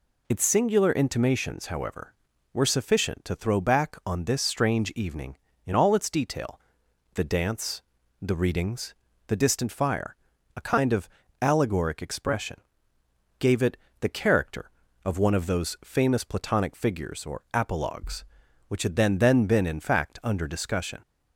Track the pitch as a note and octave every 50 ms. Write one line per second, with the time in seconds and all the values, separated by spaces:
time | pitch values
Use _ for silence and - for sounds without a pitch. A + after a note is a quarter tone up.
0 | _ _ _ _ _ _ - - - - - G#3 A#3+ A#3 G#3+ G#3 G3 F3+ - -
1 | C#3 C3 - A#2 A#2+ B2+ C3+ A#2 - - A1 - - - F2+ D2 B1+ G#1+ - -
2 | - - _ _ _ _ _ _ _ _ _ A#2 C3+ - - C3+ - - G#3+ -
3 | - - - - _ - G2 - - A2+ G#2 G2+ F2 A#2+ B2 C#3 D3+ - - -
4 | _ G2+ F2+ F2 E2+ F2+ C3 C3+ - - - - A#2+ A2 A2+ A2+ G#2+ - - -
5 | G#2 E2+ D2 D2+ C2 C2 C#2 _ _ _ _ _ _ F#2+ F#2 A2 D#3+ G3+ G#3 G3+
6 | - - - D#3+ - - - - - - - _ _ _ _ _ _ _ _ _
7 | _ _ _ - F2 D2 F2+ F2 E2+ G2 A2+ - - - - - _ _ _ _
8 | _ _ _ _ - F2+ F#2+ E2 F2+ F2+ E2 F2 E2+ G2 A#2 B2 - - - _
9 | _ _ _ _ _ - A2 G2+ C3 C3 - - B2+ A2 - - C#3+ C#3+ A2+ D2+
10 | - - - _ _ _ _ _ _ _ _ - _ - - A3+ C#3 B2+ A#2+ G2+
11 | - - _ _ _ _ _ _ B2 C#3 D3+ D#3 D3 A2 G2+ F2+ E2+ E2 D#2 -
12 | F2+ - - - - - A2 - - - - - _ _ _ _ _ _ _ _
13 | _ _ _ _ _ _ _ _ - B2+ B2+ A2+ B2+ B2 - _ _ _ _ _
14 | - G#2 - - - A3 E3 F2 - _ - - - - _ _ _ _ _ _
15 | _ G2 E2 F#2 G2+ G#2 G2+ G2 E2+ F#2 F#2 F2 E2 - - _ - - - C3+
16 | C3 C3 B2+ A#2 - _ - G#2+ - - A2+ G#2+ G2 E2+ - - - A#2 F#2 D#2+
17 | D2 - - - - D#2 C#2 - _ _ - A#2 A#2 - F#2+ D#2+ C#2+ - - -
18 | - - - - - - - - _ _ _ _ _ _ G#2 - - G#2 E2 A#2
19 | A2 G#2 G2 F2 A#2 B2 C3 B2+ A2 F#2+ A2+ G#2+ F#2+ E2+ D#2 D#2 - - C3 F2
20 | D2 - _ - - A#2 G#2+ F2 E2 C#2+ E2 - - - A2+ F#2 - - - -
21 | _ _ _ _ _ _ _